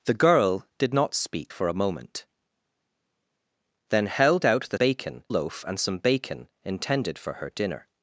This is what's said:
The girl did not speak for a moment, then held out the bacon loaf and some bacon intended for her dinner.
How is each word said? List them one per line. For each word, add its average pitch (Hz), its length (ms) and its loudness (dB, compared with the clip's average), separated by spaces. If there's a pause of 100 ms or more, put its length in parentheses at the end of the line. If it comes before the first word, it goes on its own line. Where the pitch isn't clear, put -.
The 127 80 2
girl 113 520 4 (120)
did 127 160 0
not 139 200 2
speak - 400 -6
for 92 160 -2
a 85 60 0
moment, 90 520 -4 (1600)
then 104 180 2
held 151 380 2
out 123 240 2
the - 100 -4
bacon 101 540 0
loaf 80 400 -2
and 95 100 -4
some 95 200 -2
bacon 123 500 -2 (160)
intended 95 540 -4
for - 160 -8
her - 200 -8
dinner. 92 340 -4 (140)